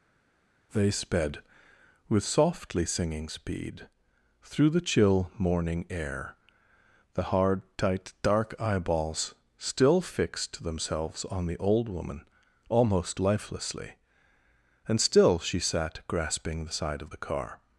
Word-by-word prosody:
They 100 Hz, -1 st, +3 dB
sped, 75 Hz, -7 st, -1 dB, 0.7 s
with 105 Hz, -2 st, +3 dB
softly 150 Hz, -, +2 dB
singing 80 Hz, -3 st, -2 dB
speed, 75 Hz, -, -9 dB, 0.5 s
through 150 Hz, +2 st, +3 dB
the 175 Hz, +2 st, +2 dB
chill 95 Hz, -, +4 dB
morning 85 Hz, -2 st, 0 dB
air. 75 Hz, -7 st, -6 dB, 0.8 s
The -, -, -1 dB
hard, 95 Hz, 0 st, +2 dB, 0.2 s
tight, 95 Hz, -2 st, -1 dB
dark 110 Hz, +2 st, +2 dB
eyeballs 85 Hz, -7 st, -1 dB, 0.2 s
still 155 Hz, +8 st, +4 dB
fixed -, -, -4 dB
themselves 80 Hz, -1 st, -4 dB
on 90 Hz, -2 st, -4 dB
the 85 Hz, +1 st, -4 dB
old 110 Hz, +4 st, +2 dB
woman 90 Hz, -4 st, -8 dB, 0.4 s
almost 110 Hz, -7 st, +3 dB
lifelessly, 100 Hz, +2 st, -2 dB, 0.9 s
and 110 Hz, 0 st, +1 dB
still 195 Hz, -, +7 dB
she 90 Hz, -, -2 dB
sat 80 Hz, -2 st, -1 dB
grasping 80 Hz, -1 st, -3 dB
the 80 Hz, -, -14 dB
side 75 Hz, -3 st, -3 dB
of -, -, -14 dB
the -, -, -15 dB
car. -, -, -6 dB
95 Hz, 120 wpm, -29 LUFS, 80-110 Hz, 0.9 s, still